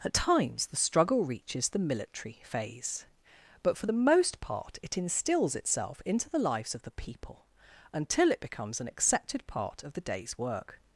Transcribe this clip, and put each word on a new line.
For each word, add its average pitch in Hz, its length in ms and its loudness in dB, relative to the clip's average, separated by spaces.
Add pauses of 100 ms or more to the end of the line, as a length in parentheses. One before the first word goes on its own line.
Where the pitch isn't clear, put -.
At - 120 -4
times 156 540 2
the - 100 -10
struggle 185 480 4
reaches 127 440 -4
the 202 100 -2
military 120 680 -4
phase, 117 600 -8 (580)
but - 140 4
for - 100 -4
the 220 80 2
most 285 480 6
part - 420 -6
it - 140 -4
instills 180 580 2
itself - 500 -4
into 226 240 0
the 320 100 0
lives 123 360 0
of 117 80 -10
the - 80 -10
people - 540 -12 (480)
until 285 380 4
it - 100 -2
becomes - 380 -8
an 123 80 -6
accepted - 600 -2
part - 360 -6
of 143 120 -12
the 185 60 -6
day's 95 360 -8
work. 113 440 -6 (160)